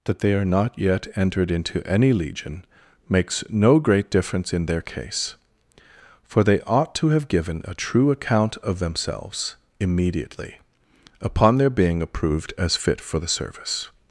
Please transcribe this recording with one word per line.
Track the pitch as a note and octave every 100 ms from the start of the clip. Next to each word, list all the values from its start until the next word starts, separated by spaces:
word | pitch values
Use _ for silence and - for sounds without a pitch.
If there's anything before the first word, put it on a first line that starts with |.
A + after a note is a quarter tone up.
That | - G2
they | G#2
are | G2+
not | F#2+ F#2 A2 -
yet | F#2+ F#2 -
entered | - F#2+ F#2+ F2+
into | E2+ E2 E2+
any | - G2 C3+
legion, | A2+ D#2+ F2 - D#2+ - _ _ _ _
makes | F#2 F2+ - -
no | G#2+ G#2+ D#3
great | D3+ G2+ G2+
difference | F#2+ - F#2+ F2+
in | F2
their | D#2+ E2
case; | - - A1+ - - - _ _ _ _ _ - - _
for | _ A2+
they | G#2 G2+
ought | - A#2 D#3
to | - D#3+
have | D#3 C#3+
given | F2 D#2+ D#2+
a | F#2+
true | F2+ - A#2 C#3+
account | C#3 - A2 G#2+ -
of | - F2+
themselves | E2+ E2 - G#1 G2 - - - _ _
immediately, | F#2 F2 F2+ E2+ - - - - _ _ _ _ - _
upon | G#2+ - A2 B2+
their | C#3
being | A#2+ F2 E2+
approved | E2 - E2 D#2 - -
as | E2+
fit | - - -
for | - D#2+
the | E2
service. | - - - - - - _ _